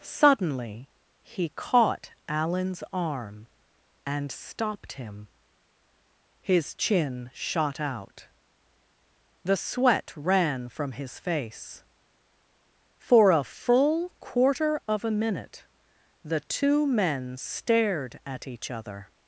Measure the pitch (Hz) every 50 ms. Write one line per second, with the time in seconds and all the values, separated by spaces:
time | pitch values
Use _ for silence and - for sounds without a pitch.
0 | - - - - 311 294 277 - 180 160 139 127 120 113 104 113 139 _ _ _
1 | _ _ _ _ _ - - - 175 160 _ - - - - 247 226 151 95 -
2 | - - - _ _ - 151 156 156 165 175 180 185 190 185 - - - - 185
3 | 175 160 147 127 113 104 104 107 110 _ _ _ _ _ _ _ _ _ _ _
4 | _ 143 143 147 143 139 - - - - - - 233 214 208 - - - - -
5 | 123 107 101 104 107 _ _ _ _ _ _ _ _ _ _ _ _ _ _ _
6 | _ _ _ _ _ _ _ _ _ - 185 175 151 - - - - - 214 180
7 | 156 139 127 123 120 123 _ - - - - 175 156 143 131 - 151 143 127 110
8 | 98 - _ - - _ _ _ _ _ _ _ _ _ _ _ _ _ _ _
9 | _ _ _ _ _ _ _ _ _ 180 196 185 - - - 247 254 262 202 120
10 | - - - 151 143 175 190 190 175 151 135 127 123 123 - - 147 139 117 131
11 | 139 127 - - _ 180 170 151 123 113 - - - - - - _ _ _ _
12 | _ _ _ _ _ _ _ _ _ _ _ _ _ _ _ _ _ _ _ _
13 | - - 247 226 214 196 170 151 135 - - - - - 240 254 277 302 311 330
14 | 349 359 _ _ - - - 247 247 269 269 - 311 302 302 294 _ - 214 202
15 | - 226 220 208 220 226 196 127 - - - - - _ _ _ _ _ _ _
16 | _ _ _ _ - 151 165 147 _ _ - - 285 285 285 294 302 285 254 214
17 | 190 165 147 131 127 127 127 131 - - - - _ - 226 226 226 214 185 151
18 | 135 120 - - _ 139 135 127 - 135 123 120 - - 131 113 110 110 98 101
19 | 101 - _ _ _